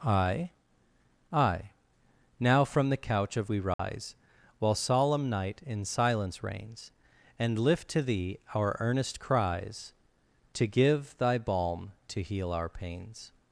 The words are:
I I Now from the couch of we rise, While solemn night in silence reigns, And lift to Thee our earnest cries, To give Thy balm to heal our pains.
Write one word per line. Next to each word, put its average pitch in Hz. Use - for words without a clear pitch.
I 101
I 117
Now 127
from 139
the 135
couch 101
of 110
we 104
rise, 95
While 107
solemn 139
night 98
in 107
silence 110
reigns, 101
And 117
lift 135
to 156
Thee 98
our 104
earnest 123
cries, 98
To 120
give 139
Thy 123
balm 92
to 98
heal 90
our 85
pains. 92